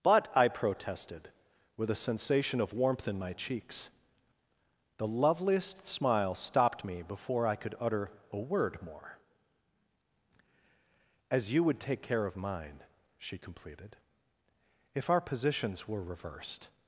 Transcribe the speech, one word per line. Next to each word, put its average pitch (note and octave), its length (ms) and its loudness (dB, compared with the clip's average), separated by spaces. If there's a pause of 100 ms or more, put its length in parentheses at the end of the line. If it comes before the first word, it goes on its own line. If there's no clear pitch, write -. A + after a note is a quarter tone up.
"But" G#3 320 8
I B2 120 10
protested, F#2+ 800 -2 (480)
with A2 140 0
a G#2+ 40 2
sensation C3+ 640 0
of G#2 140 0
warmth B2+ 360 2
in G2 120 -2
my F2+ 140 -4
cheeks. - 560 -8 (1080)
The A2 100 -2
loveliest E3+ 800 2
smile G#2 500 2
stopped - 500 2
me F2+ 180 -6
before A#2 420 -2
I G#2+ 100 2
could G#2 240 -8
utter A2 320 0 (200)
a G2+ 80 -6
word A#2+ 420 -2
more. D#2+ 380 -14 (2000)
"As A#2+ 220 0
you E3 100 4
would D#3+ 160 2
take - 220 -4
care A2+ 240 0
of F#2 100 -6
mine," E2+ 480 -8 (340)
she - 200 -10
completed, F2 600 -16 (1000)
"if C3+ 140 -4
our F3 120 6
positions B2 680 -2
were G#2+ 160 -4
reversed." - 680 -10 (200)